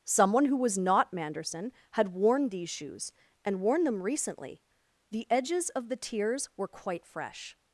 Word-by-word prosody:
Someone 225 +6 +6
who 280 0 +3
was 245 -6 +2
not 190 0 +4
Manderson 160 +5 -5 0.2
had 215 -4 +1
worn 240 +9 +4
these 175 -5 -7
shoes, 145 -2 -7 0.3
and 195 -2 -1
worn 250 - +4
them 235 - +1
recently; 235 +11 -3 0.5
the 225 +1 -5
edges 335 +9 +2
of 255 -3 -6
the 260 - -2
tears 230 +3 -2
were 195 0 -3
quite 180 -3 -7
fresh. - - -10
220 Hz, 165 wpm, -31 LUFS, 190-255 Hz, 0.5 s, Someone